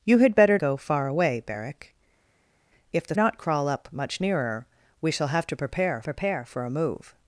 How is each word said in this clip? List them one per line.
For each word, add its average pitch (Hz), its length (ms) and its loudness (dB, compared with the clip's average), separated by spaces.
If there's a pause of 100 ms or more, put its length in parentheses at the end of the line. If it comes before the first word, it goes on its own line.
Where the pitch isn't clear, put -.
You 233 160 6
had 247 160 6
better 208 220 8
go 143 180 0
far 143 300 -2
away, 139 400 0
Beric; 107 480 -12 (1000)
if 165 140 -4
the 160 80 -6
not 214 260 0
crawl 147 320 -2
up 143 220 -4
much 143 300 -8
nearer 127 460 -4 (340)
we 160 100 0
shall 147 180 -2
have 165 180 -2
to 143 100 -6
prepare 147 460 -4
prepare 156 420 -6
for 123 200 -8
a 123 60 -6
move. 143 440 -6 (120)